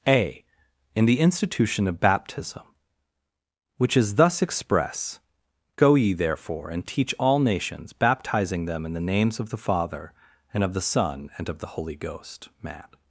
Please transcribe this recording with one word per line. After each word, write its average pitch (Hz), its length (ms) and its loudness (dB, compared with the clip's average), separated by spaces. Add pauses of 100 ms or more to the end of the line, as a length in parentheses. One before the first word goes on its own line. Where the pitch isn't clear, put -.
A. 113 360 2 (520)
In 110 100 4
the 120 140 4
institution 151 680 2
of 87 120 -4
baptism, - 640 0 (1120)
which 127 180 0
is 104 200 4
thus 165 260 4
express: - 800 -2 (560)
"Go 147 200 6
ye, 110 180 2
therefore, 80 560 -4
and 85 160 -6
teach - 340 -4
all 131 200 2
nations, - 540 -2
baptizing 98 720 0
them 82 200 -4
in 80 80 -6
the 82 60 -4
names 101 400 0
of 107 100 -6
the 113 80 -6
Father, 85 560 -4 (400)
and 101 100 2
of 92 100 -2
the 95 80 -2
Son, 73 560 -2
and - 120 -6
of 82 100 -8
the - 80 -8
Holy 80 280 -8
Ghost", - 540 -12 (120)
Matt. - 340 -14 (160)